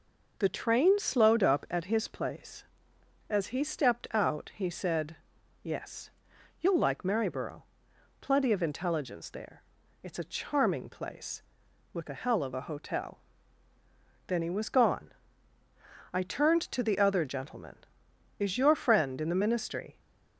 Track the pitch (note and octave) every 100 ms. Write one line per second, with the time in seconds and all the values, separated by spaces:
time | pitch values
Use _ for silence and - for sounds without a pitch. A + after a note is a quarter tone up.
0 | _ _ _ _ F#3+ - - A#3 F4 G4+
1 | - B3 A3 A3+ E3 C#3+ - F3 E3 A3
2 | - - C3+ C#3+ - - - _ _ _
3 | _ _ _ G#3 F#3+ B3+ D4 - C4 B3
4 | - A3+ D#3 D3+ - - F3+ - F3+ D#3+
5 | D3+ D#3+ _ _ _ _ D#3+ D3 - -
6 | - _ _ - - _ F4+ F4+ D3 C3+
7 | F3+ G#3+ G#3 C#3 G#2+ - _ _ _ _
8 | _ _ - C#4 C4 G3 D#3+ C#3+ F3+ E3
9 | B2 G2+ - - - - _ _ _ _
10 | F3+ - D#3+ - - D4 A3 D3 - -
11 | D3 - - - _ _ _ _ _ E3+
12 | D#3+ C3 B3 G#3+ C3+ C3 - D3 - D#3+
13 | G1+ - _ _ _ _ _ _ _ _
14 | _ _ - F3+ E3 F#3+ A3 C4 A3 -
15 | D#2 _ _ _ _ _ _ _ - -
16 | - F#3 F#3 - D4 E4+ - - G#3+ G3+
17 | G3+ F#3 C#3+ C3 C3+ A2+ D#2+ - _ _
18 | _ _ _ _ G3+ G#3 C#4 D4+ - G#3
19 | C3+ C3 D#3 F3+ G#3+ A#3 - B2 - -
20 | _ _ _